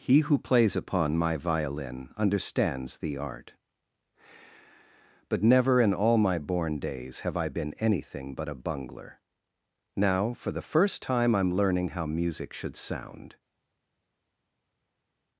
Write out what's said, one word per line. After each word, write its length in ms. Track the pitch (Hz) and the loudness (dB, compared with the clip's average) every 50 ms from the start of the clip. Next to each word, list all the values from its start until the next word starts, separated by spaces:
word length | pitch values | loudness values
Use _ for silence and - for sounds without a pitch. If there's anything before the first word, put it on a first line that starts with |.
| - | 4
"He 180 | - 127 151 | 6 4 4
who 180 | 147 - 151 123 | 6 4 0 0
plays 360 | - - 131 120 117 101 - | 2 2 4 4 4 4 2
upon 400 | 95 - - - 92 80 73 78 | -2 -4 -2 0 0 2 2 2
my 200 | 85 82 82 82 | 2 2 0 0
violin 720 | 76 71 85 82 80 78 71 71 73 69 64 62 65 65 - - | -2 -2 -2 0 0 -2 -2 -4 -6 -6 -6 -8 -10 -12 -12 -4
understands 800 | - 107 101 98 95 - - - - 110 85 67 65 65 65 - | -2 0 0 0 0 -2 -2 -2 0 0 0 0 -4 -6 -8 -8
the 220 | - - 78 71 69 | -6 -6 -6 -4 -4
art. 340 | 71 69 57 60 60 - - _ _ _ _ _ _ _ _ _ _ _ _ _ _ - - - - - - - - - - - - _ _ _ _ _ _ _ _ _ | -6 -6 -8 -10 -14 -20 -20 _ _ _ _ _ _ _ _ _ _ _ _ _ _ -20 -20 -20 -20 -20 -20 -20 -20 -20 -20 -20 -20 _ _ _ _ _ _ _ _ _
But 140 | 113 90 95 | -2 2 6
never 360 | 113 127 127 120 131 127 123 | 6 6 6 6 4 4 4
in 140 | 117 101 95 | 4 4 2
all 240 | 80 104 117 117 | 2 2 4 4
my 220 | 110 107 95 90 82 | 4 4 2 2 0
born 400 | 76 80 90 87 82 80 78 73 | -2 -2 0 0 0 0 -2 -2
days 400 | - 76 67 64 62 - - - | -4 -4 -6 -6 -10 -10 -12 -6
have 180 | - 92 78 | -6 -4 -2
I 120 | 87 82 78 | -2 -4 -2
been 260 | 67 85 76 76 - - | -2 -4 -4 -4 -4 -2
anything 540 | 110 113 104 78 67 - - 71 67 67 - | 0 0 0 0 -2 -8 -10 -10 -8 -8 -6
but 160 | - 78 76 | -6 -6 -6
a 60 | 76 | -8
bungler. 640 | 64 62 85 78 69 65 62 64 55 50 - - _ _ _ _ _ _ _ _ _ _ _ _ _ _ _ _ | -6 -4 -4 -4 -4 -6 -8 -10 -14 -14 -16 -18 _ _ _ _ _ _ _ _ _ _ _ _ _ _ _ _
Now 360 | 101 101 98 92 95 101 117 120 | 0 0 2 2 2 0 -2 -4
for 180 | - - 110 78 | -4 -6 -4 -4
the 80 | 80 | -4
first 420 | - - - 156 190 202 - - - | -8 0 2 2 2 2 0 -6 -4
time 320 | - 131 123 120 120 110 | -2 0 2 4 4 4
I'm 180 | 98 95 92 87 | 4 2 2 2
learning 360 | 95 101 95 90 90 90 85 | 2 2 2 2 0 0 -2
how 160 | 76 87 82 | -2 -4 -4
music 480 | 76 78 82 85 87 80 - 73 - - | -2 -2 0 0 -2 -2 -4 -10 -10 -8
should 240 | - - 76 67 | -8 -8 -8 -8
sound." 580 | - - - 80 67 57 50 50 - - - - _ _ _ _ _ _ _ _ _ _ _ _ _ _ _ _ _ _ _ _ _ _ _ _ _ _ _ _ _ _ _ _ _ _ _ _ _ _ _ _ | -8 -8 -8 -8 -8 -8 -12 -14 -14 -16 -18 -18 _ _ _ _ _ _ _ _ _ _ _ _ _ _ _ _ _ _ _ _ _ _ _ _ _ _ _ _ _ _ _ _ _ _ _ _ _ _ _ _